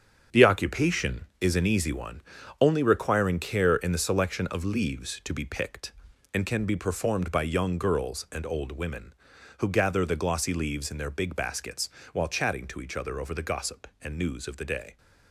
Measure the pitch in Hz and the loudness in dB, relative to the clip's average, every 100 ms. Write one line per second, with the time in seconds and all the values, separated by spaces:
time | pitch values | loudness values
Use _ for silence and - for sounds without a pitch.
0 | _ _ _ 113 117 95 80 - 160 - | _ _ _ 8 10 8 0 2 0 2
1 | 69 60 - _ 92 87 92 107 82 64 | -2 -4 -12 _ 0 2 2 2 0 -4
2 | 57 58 - - - - 143 156 123 107 | -8 -12 -18 -20 -20 4 4 6 4 4
3 | - 104 98 87 - 107 90 82 87 85 | 6 4 4 0 0 2 4 4 2 -2
4 | - 95 92 - 90 87 92 113 82 64 | 0 2 0 -2 -4 -2 -2 -2 -2 -4
5 | 62 - - 73 71 - - - - - | -8 -10 -8 -6 -6 -6 -6 -8 -16 -16
6 | - - _ 98 101 113 104 98 95 90 | -20 -20 _ -4 -2 -2 0 0 0 0
7 | 113 104 87 82 80 87 92 87 95 76 | 0 0 0 0 0 0 0 0 2 2
8 | 64 64 - 80 76 78 67 67 87 62 | 0 -8 -8 -8 -4 -4 -4 -6 -6 -6
9 | 60 - - - - - 104 98 98 95 | -12 -20 -20 -20 -20 -4 0 2 2 2
10 | 85 80 90 85 - 82 78 73 73 76 | 2 0 0 0 -2 -2 -2 -4 -6 -6
11 | 73 71 92 80 64 - 55 - - - | -6 -4 -4 -2 -6 -6 -10 -8 -8 -8
12 | - - 80 - 123 69 62 62 64 67 | -6 -2 -2 0 -2 -2 -8 -10 -8 -6
13 | 65 65 69 82 76 73 - - - _ | -6 -6 -6 -6 -4 -4 -4 -10 -18 _
14 | 76 76 87 64 - 71 - 67 - - | -10 -2 -2 -2 -10 -8 -6 -6 -8 -20
15 | _ _ _ | _ _ _